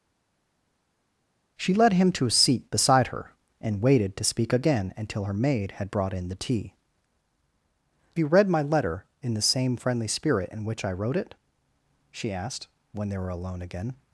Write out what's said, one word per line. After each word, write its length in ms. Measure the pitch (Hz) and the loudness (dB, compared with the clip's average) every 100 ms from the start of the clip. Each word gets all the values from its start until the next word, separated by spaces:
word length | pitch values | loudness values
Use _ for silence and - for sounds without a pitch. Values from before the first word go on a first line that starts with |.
| _ _ _ _ _ _ _ _ _ _ _ _ _ _ _ - | _ _ _ _ _ _ _ _ _ _ _ _ _ _ _ -6
She 160 | - | -2
led 200 | 190 226 | 4 4
him 180 | 180 185 | 6 4
to 140 | - 123 | 4 0
a 40 | |
seat 380 | - - 117 - | 2 2 2 0
beside 380 | 110 - 131 120 | 0 4 4 4
her, 240 | - - _ _ _ | -4 -12 _ _ _
and 220 | 110 101 | -4 2
waited 340 | 123 135 98 - | 4 4 4 -2
to 80 | |
speak 300 | 104 - 113 | -4 -2 0
again 400 | 123 160 123 92 - | 2 2 0 -2 -6
until 280 | 107 110 | -8 -6
her 100 | 98 | -4
maid 380 | 101 135 127 98 | 0 0 0 -4
had 180 | - 98 | -6 -4
brought 240 | 104 95 | -2 -2
in 160 | 92 90 | -4 -6
the 60 | 92 | -8
tea. 400 | - 117 - _ _ _ _ _ _ _ _ _ _ _ _ _ _ - | -2 -2 -4 _ _ _ _ _ _ _ _ _ _ _ _ _ _ -4
"You 80 | 147 | 4
read 240 | 180 202 | 4 6
my 120 | 160 | 2
letter 440 | 143 156 98 87 _ _ | 2 0 0 -4 _ _
in 100 | 123 | -4
the 100 | 107 | 0
same 360 | - 131 127 120 | 0 2 0 0
friendly 300 | 127 123 110 | -2 -2 -4
spirit 420 | - 156 110 87 | -2 0 0 0
in 140 | 110 107 | -6 -6
which 180 | 110 | -4
I 80 | 101 | -4
wrote 240 | 92 107 160 | -4 -2 -2
it? 180 | - - _ _ _ _ _ _ _ | -6 -16 _ _ _ _ _ _ _
"she 220 | - 117 | -8 -6
asked, 340 | 95 107 - - _ _ | -6 -8 -10 -16 _ _
when 160 | 101 104 | -8 -6
they 80 | 98 | -4
were 140 | 92 | -6
alone 320 | 87 92 90 | -6 -8 -10
again. 340 | 87 90 113 127 _ | -10 -8 -10 -10 _